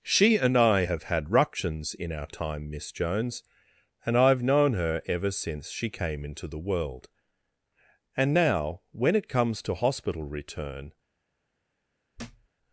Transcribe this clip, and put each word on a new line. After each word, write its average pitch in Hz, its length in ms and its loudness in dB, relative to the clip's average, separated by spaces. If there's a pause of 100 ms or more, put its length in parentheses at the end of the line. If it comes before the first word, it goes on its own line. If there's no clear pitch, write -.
She 220 340 4
and 131 200 2
I 107 280 6
have 85 220 -2
had 80 260 -2
ructions 87 640 0
in 85 180 -6
our 73 140 -6
time, 76 440 -6
Miss 76 220 -10
Jones, 104 500 -4 (640)
and 117 100 2
I've 131 260 6
known 139 320 4
her 82 320 0
ever 90 240 0
since 76 380 -6
she - 200 -6
came 78 340 -6
into 73 240 -10
the 78 120 -8
world. 80 500 -4 (1040)
And 135 180 2
now, 92 500 0 (100)
when 139 240 2
it 208 120 -2
comes 120 340 0
to 101 120 -2
Hospital 92 500 -2
Return 71 680 -8 (1800)